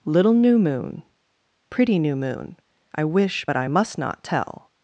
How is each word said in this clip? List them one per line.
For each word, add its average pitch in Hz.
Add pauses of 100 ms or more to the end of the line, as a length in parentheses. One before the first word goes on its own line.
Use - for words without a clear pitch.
Little 180
new 240
moon, 156 (640)
pretty 226
new 151
moon, 135 (380)
I 151
wish 185
but 139
I 127
must 165
not -
tell! - (120)